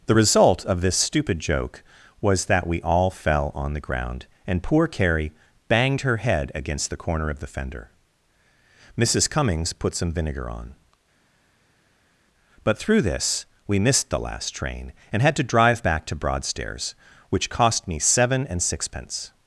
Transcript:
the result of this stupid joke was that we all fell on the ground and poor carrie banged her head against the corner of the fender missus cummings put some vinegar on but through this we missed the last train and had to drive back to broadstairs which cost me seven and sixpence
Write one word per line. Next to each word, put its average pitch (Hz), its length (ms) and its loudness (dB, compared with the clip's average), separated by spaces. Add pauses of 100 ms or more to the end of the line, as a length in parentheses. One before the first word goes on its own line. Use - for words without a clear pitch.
the 113 80 4
result 110 520 6
of 90 160 0
this 90 140 2
stupid 127 460 -2
joke 65 420 -4 (380)
was 98 240 2
that 90 220 2
we 85 160 -2
all 87 280 2
fell 73 420 0
on 71 200 -4
the 73 80 -4
ground 62 460 -6 (200)
and 92 160 -2
poor 160 240 2
carrie 82 460 0 (340)
banged 131 340 2
her 123 160 0
head 95 380 0
against 71 340 -6
the 85 80 -8
corner 80 320 -2
of 73 100 -6
the - 80 -10
fender 65 440 -12 (1040)
missus 110 320 2
cummings 87 460 0
put - 220 -4
some 85 180 -2
vinegar 71 360 -4
on 58 260 -12 (1900)
but 110 140 0
through 214 240 2
this 71 440 -2 (220)
we 101 120 2
missed 123 300 2
the 65 100 0
last 57 320 -8
train 64 420 -10 (180)
and 117 100 0
had 151 140 4
to 147 80 0
drive 117 400 4
back 82 240 0
to 82 100 -6
broadstairs 67 800 -6 (360)
which - 200 0
cost - 380 2
me 82 100 -4
seven 123 480 2
and 87 160 -4
sixpence - 680 -8 (140)